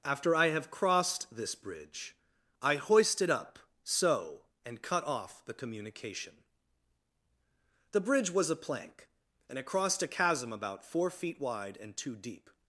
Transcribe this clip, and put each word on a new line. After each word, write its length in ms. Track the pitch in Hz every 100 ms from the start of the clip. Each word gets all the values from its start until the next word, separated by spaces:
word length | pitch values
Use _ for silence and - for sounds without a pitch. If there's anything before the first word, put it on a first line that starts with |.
After 320 | 139 139 175
I 120 | 160 165
have 240 | 156 -
crossed 640 | - 190 180 175 - -
this 180 | 113 107
bridge, 600 | - 101 80 76 - - _ _ _ _ _
I 180 | 139 147
hoist 440 | - 214 214 -
it 80 | 175
up, 300 | 131 - - _ _
so, 640 | - - 175 123 80 71 _ _
and 160 | 123 117
cut 220 | - 180
off 420 | 147 127 95 -
the 80 | -
communication." 840 | - 123 110 107 - 113 92 - - _ _ _ _ _ _ _ _ _ _ _ _ _ _ _
The 100 | 208
bridge 300 | 202 277 190
was 180 | 180 160
a 60 |
plank, 540 | 160 - 127 - - - _ _ _ -
and 120 | 131
it 80 | 127
crossed 340 | 190 190 -
a 60 | 175
chasm 440 | - 180 151 120
about 320 | 107 101 98
four 280 | - 165 180
feet 280 | - 170 165
wide 380 | 135 110 101 98
and 220 | 107 -
two 180 | 143 110
deep. 340 | 120 95 - _